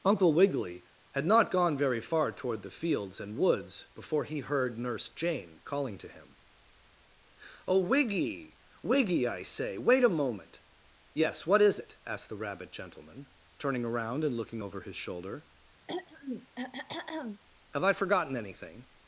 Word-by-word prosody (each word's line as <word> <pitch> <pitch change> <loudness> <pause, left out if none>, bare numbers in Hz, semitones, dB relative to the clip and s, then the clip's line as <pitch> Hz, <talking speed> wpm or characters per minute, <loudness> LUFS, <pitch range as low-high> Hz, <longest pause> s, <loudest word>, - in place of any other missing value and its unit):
Uncle 190 -4 +5
Wiggily 150 - +3 0.3
had 140 +3 -1
not 225 +3 +7
gone 175 -5 +3
very 130 -4 +1
far 155 +7 +1
toward 115 -6 -5
the 95 - -10
fields 100 - -2
and 105 +1 -8
woods - - +1
before 150 -2 -2
he 150 +4 -5
heard 130 -4 -1
Nurse 120 0 -3
Jane 130 - -4
calling 140 -9 -4
to - - -10
him. - - -20 1.3
"Oh, 185 - +5
Wiggy! 190 - +1 0.2
Wiggy, 215 - +3
I - - -4
say! 95 - -1
Wait 255 +1 +5
a 240 - +9
moment!" 125 - -3 0.5
"Yes, 160 +1 +1
what 205 +5 +6
is 205 -1 +7
it?" - - -4
asked - - -3
the - - -8
rabbit - - -8
gentleman, 140 +1 -11 0.3
turning 135 -4 -1
around 120 +5 -2
and 130 -6 0
looking 115 -1 -6
over 100 -2 -8
his - - -9
shoulder. 95 - -5 2.3
"Have - - 0
I 195 - +7
forgotten 185 -9 +1
anything?" 105 -6 -9
140 Hz, 150 wpm, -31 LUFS, 115-180 Hz, 2.3 s, a